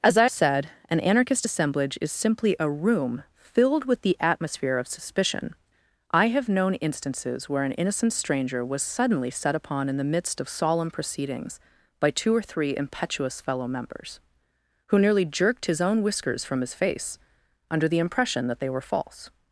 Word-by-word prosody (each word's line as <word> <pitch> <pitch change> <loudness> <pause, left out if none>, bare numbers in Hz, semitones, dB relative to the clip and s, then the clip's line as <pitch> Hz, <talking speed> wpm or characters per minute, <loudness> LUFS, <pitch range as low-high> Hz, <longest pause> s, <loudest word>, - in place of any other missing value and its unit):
As 220 +1 +7
I 230 +1 +9
said, 140 - +2 0.2
an 165 0 +2
anarchist 240 - +3
assemblage 145 - 0
is 150 - -2
simply 220 -3 +1
a 155 -2 +1
room 145 - 0
filled 265 +4 +2
with 245 -3 +1
the 180 -3 +2
atmosphere 155 -5 0
of 125 - -3
suspicion. 195 -1 -2 0.5
I - - +6
have 250 -1 0
known 190 -1 +2
instances 135 -5 -5
where 140 -1 -1
an 135 - -1
innocent 205 +6 0
stranger 130 - -1
was 135 +2 -3
suddenly 220 - +1
set 145 +3 -1
upon 140 -3 -3
in 135 - -2
the 140 - -2
midst 170 +5 -1
of - - -9
solemn 165 0 0
proceedings 140 -4 -6 0.4
by 150 - +4
two 225 +9 +2
or 230 - +2
three 150 -8 -3
impetuous 140 -1 -4
fellow 130 -1 -3
members, 125 0 -8 0.7
who 205 - +5
nearly 200 -1 +5
jerked 185 +10 +1
his 170 -2 0
own 205 +5 +3
whiskers 210 0 -1
from 135 -1 -3
his 125 -1 -4
face - - -2 0.5
under 160 0 +2
the 170 +1 +2
impression 170 - 0
that 120 0 -4
they 135 -1 -3
were 130 0 -3
false. - - -5
160 Hz, 175 wpm, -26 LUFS, 140-205 Hz, 0.7 s, I